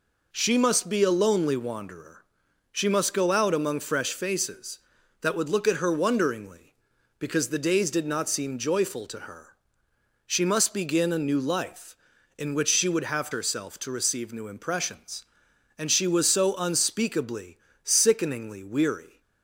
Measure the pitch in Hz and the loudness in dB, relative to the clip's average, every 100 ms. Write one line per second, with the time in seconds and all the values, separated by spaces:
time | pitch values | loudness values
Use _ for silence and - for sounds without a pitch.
0 | _ _ _ - - 247 247 - 175 208 | _ _ _ -4 2 4 4 2 0 2
1 | 196 175 208 202 151 131 120 110 98 87 | 4 4 4 4 2 0 -4 -8 -10 -14
2 | 76 85 _ _ _ _ _ - 202 202 | -18 -20 _ _ _ _ _ -2 2 2
3 | 180 196 180 196 208 160 151 147 - 147 | 2 2 2 4 2 2 0 -4 -2 -2
4 | 127 - 185 190 - 90 - - _ _ | -2 -6 -4 -4 -4 -8 -16 -16 _ _
5 | _ _ 156 170 151 202 208 170 180 156 | _ _ -2 -2 0 2 2 2 0 2
6 | 196 240 156 113 98 87 _ _ _ _ | 2 4 2 0 -10 -18 _ _ _ _
7 | _ _ 143 165 - 151 151 190 180 160 | _ _ -2 0 0 -2 2 2 2 0
8 | 151 151 156 - 139 127 131 190 185 123 | -2 -4 -2 -4 -4 -4 0 0 0 -4
9 | 104 107 - 82 - _ _ _ _ _ | -10 -12 -14 -16 -20 _ _ _ _ _
10 | _ _ _ - 180 214 - 208 165 165 | _ _ _ -2 2 2 0 -2 0 0
11 | 170 165 143 143 131 180 120 - - - | 2 0 0 0 0 -2 -4 -10 -20 -20
12 | _ _ _ - 147 143 147 - 180 165 | _ _ _ -8 -4 -2 2 2 2 0
13 | 127 151 143 123 - 113 95 - - 127 | -2 -4 -4 -4 -4 -6 -8 -12 -8 -2
14 | - 127 113 113 107 101 - 175 - 92 | -2 -2 -8 -10 -12 -10 -4 -2 -4 -8
15 | - - _ _ _ _ _ - 156 - | -14 -16 _ _ _ _ _ -10 0 2
16 | 185 170 - 196 190 185 175 165 - - | 4 4 4 4 2 2 0 2 0 0
17 | 226 165 120 113 90 - _ _ - - | 0 0 -2 -8 -10 -20 _ _ 0 4
18 | 226 226 160 123 110 104 98 127 160 92 | 6 4 0 -4 -8 -12 -2 2 2 0
19 | 78 _ _ _ | -10 _ _ _